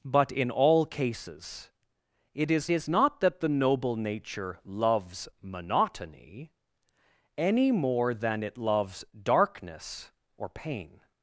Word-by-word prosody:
But 140 0 +3
in 130 -2 -1
all 155 +6 +5
cases 125 -7 -7 0.6
it 155 +3 -2
is 160 +1 +1
is 165 -3 0
not 280 - +3
that 185 -1 +2
the 160 - 0
noble 135 -3 +1
nature 105 -4 -7
loves 100 -3 -1
monotony, 90 - -4 0.9
any 225 - +3
more 125 - +1
than 110 -1 -3
it 105 +4 -7
loves 105 -4 -2 0.2
darkness - - -1 0.3
or - - -8
pain. - - -10
125 Hz, 120 wpm, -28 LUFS, 105-155 Hz, 0.9 s, all